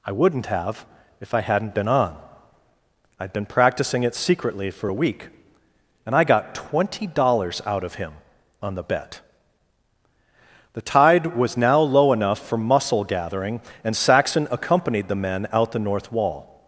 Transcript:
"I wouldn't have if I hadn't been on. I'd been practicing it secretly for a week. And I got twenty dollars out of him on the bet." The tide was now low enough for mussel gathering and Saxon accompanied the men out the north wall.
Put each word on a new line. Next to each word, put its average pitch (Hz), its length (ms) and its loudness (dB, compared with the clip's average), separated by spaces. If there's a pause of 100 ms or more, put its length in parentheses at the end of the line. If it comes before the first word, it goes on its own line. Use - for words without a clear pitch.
"I 101 60 -6
wouldn't 131 360 0
have 95 380 -4 (340)
if - 140 -8
I 113 80 0
hadn't 104 340 0
been 104 120 0
on. 110 300 0 (1000)
I'd 95 140 -10
been 104 120 -4
practicing 127 580 2
it 120 120 -2
secretly 101 560 -2
for 101 180 -6
a 98 60 -2
week. 123 360 -2 (800)
And 117 80 -2
I 160 80 4
got 123 320 2
twenty 190 520 -4
dollars 123 600 0
out 101 160 -2
of 87 120 -8
him 82 180 -8 (500)
on 98 120 -6
the 90 80 -6
bet." - 380 -6 (1500)
The 110 80 -10
tide 160 540 4
was 120 220 0
now 127 240 4
low 139 320 4
enough 104 260 0
for - 180 -4
mussel 113 460 0
gathering 95 580 -6 (220)
and 110 140 -2
Saxon 143 540 4
accompanied 123 580 -2
the 101 60 -2
men 95 360 -4
out 113 220 0
the 117 60 -2
north 101 340 -4
wall. 90 420 -4 (120)